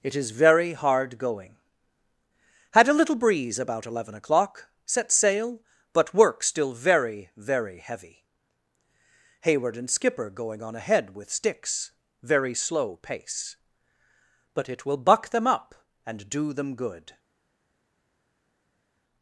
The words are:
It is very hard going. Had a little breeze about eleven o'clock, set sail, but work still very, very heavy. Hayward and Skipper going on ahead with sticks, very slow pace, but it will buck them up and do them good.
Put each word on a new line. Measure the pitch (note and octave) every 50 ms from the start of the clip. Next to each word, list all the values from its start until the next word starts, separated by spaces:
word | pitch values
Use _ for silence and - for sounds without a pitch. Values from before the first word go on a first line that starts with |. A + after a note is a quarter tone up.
| -
It | C3+ C3+
is | C#3+ C3+ A2+
very | G#2+ A#2 D#3 D#3+ D#3+ E3+ F3 E3+ D#3+
hard | C3+ D3+ C#3 C3 C3 C3+ C3 B2
going. | A2 C3 B2 A2+ G2+ F#2+ - - _ _ _ _ _ _ _ _ _ _ _ _ _ _ _ _ _ _ _ _ _ _ _ -
Had | G#3+ A#3 C4
a | D4
little | D4+ D#4+ D4+ D#4
breeze | A3+ A#3+ A3+ G3 D3+ B2+ A2+ G2+ B2
about | B2+ B2+ A#2 A2+ -
eleven | A#2 A#2 A#2 A2 - G#2
o'clock, | G#2+ - - D3+ E3+ G3+ G3 - - - _ _ _ _
set | - - B3 A3+ -
sail, | - - - G3+ G3 G#3 A3+ A#3+ A#3+ A3 _ _ _ _ _ _
but | _ E3 D#3 - -
work | F#3+ A3 E3 - -
still | - - - D#3+ D3 C3+
very, | B2 A#2 B2+ F3+ F3+ D#3 B2+ A2+ G#2+ G2+ F#2+ _ _
very | G#2+ G#2 A#2 C3+ B2+ A2+ G2+ F2+ F2+
heavy. | - - A#2 F#2+ F#2 E2 _ _ _ _ _ _ _ _ _ _ _ _ _ _ _ _ _ _ _ _ _ _ _ _ _ _
Hayward | - E3 D#3 C#3 A#2+ A#2+ A2
and | A#2 B2 B2+
Skipper | - - - B3+ B3 - A2+ G#2
going | F#2+ B2 A#2 A2+ G#2+ G#2
on | A2+ A2 A2+
ahead | A2+ - - A3 F#3 A#2 F#2+ F#2+
with | G#2 G2+ -
sticks, | - - - G#2+ - _ - - - - - - _ _ _ _ _ _
very | - A#2+ D3+ C#3 C3+ B2+ A#2+
slow | - - - E3 D#3 C3 G#2 F2
pace, | _ - - - - _ - - - - - - _ _ _ _ _ _ _ _ _ _ _ _ _ _ _ _ _ _ _ _
but | C#3+ C#3 -
it | B2+ - -
will | C#3 C#3+
buck | C#3 A#2+ F3 G#3 G#3+ - -
them | - A#3 A3+
up | C4 A#3 - - _ - _ _ _ _ _ _
and | A#2 A2+ G#2 G2+ G2+
do | C3+ C#3+ D3+ D3+ C#3
them | C#3 C#3+ C#3 C3
good. | A#2 B2 A2 F2+ E2 _ - - _ _ _ _ _ _ _ _ _ _ _ _ _ _ _ _ _ _ _ _ _ _ _ _ _ _ _ _ _ _ _ _ _ _ _ _ _ _ _ _ _